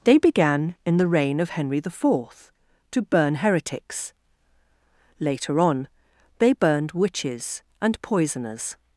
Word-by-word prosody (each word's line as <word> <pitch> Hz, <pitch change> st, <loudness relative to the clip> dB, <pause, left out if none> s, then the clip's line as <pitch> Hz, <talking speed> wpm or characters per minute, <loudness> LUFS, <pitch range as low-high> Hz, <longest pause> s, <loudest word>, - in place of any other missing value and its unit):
They 250 Hz, +4 st, +9 dB
began 175 Hz, -, +3 dB
in 170 Hz, 0 st, +2 dB
the 180 Hz, 0 st, +4 dB
reign 150 Hz, -4 st, +2 dB
of 175 Hz, 0 st, -1 dB
Henry 145 Hz, -2 st, -2 dB
the 170 Hz, -, -7 dB
Fourth. 280 Hz, -, -2 dB, 0.4 s
to 255 Hz, -, 0 dB
burn 160 Hz, -8 st, +2 dB
heretics. 195 Hz, -3 st, -2 dB, 1.1 s
Later 145 Hz, +1 st, -1 dB
on 145 Hz, -7 st, +2 dB, 0.5 s
they 235 Hz, +2 st, +7 dB
burned 155 Hz, -, +1 dB
witches 160 Hz, -, -3 dB, 0.2 s
and 220 Hz, +1 st, +1 dB
poisoners. 130 Hz, -, -3 dB
165 Hz, 125 wpm, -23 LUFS, 145-195 Hz, 1.1 s, They